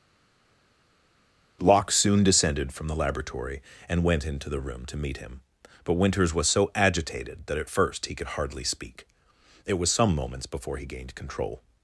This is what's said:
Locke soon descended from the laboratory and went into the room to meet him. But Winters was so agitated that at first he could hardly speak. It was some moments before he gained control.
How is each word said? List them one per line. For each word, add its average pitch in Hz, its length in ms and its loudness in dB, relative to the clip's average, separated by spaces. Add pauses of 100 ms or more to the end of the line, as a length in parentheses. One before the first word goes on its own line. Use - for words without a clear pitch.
(1600)
Locke 98 300 6
soon 101 320 4
descended 73 480 4
from 78 160 -8
the 78 80 -2
laboratory 69 640 -4 (280)
and 87 140 0
went 85 220 2
into 71 240 -6
the 71 140 -4
room 62 240 -10
to - 100 -10
meet 73 220 -4
him. 62 240 -14 (420)
But 85 100 0
Winters 92 380 4
was 80 160 2
so 101 260 2
agitated 87 720 0
that 76 120 -4
at 73 120 -6
first - 360 0
he 67 80 -10
could - 140 -8
hardly 65 360 -6
speak. - 420 -8 (600)
It 101 80 0
was 87 180 0
some 95 240 4
moments 64 300 -6
before 69 320 -8
he 69 80 -10
gained 64 280 -12
control. 57 480 -8 (220)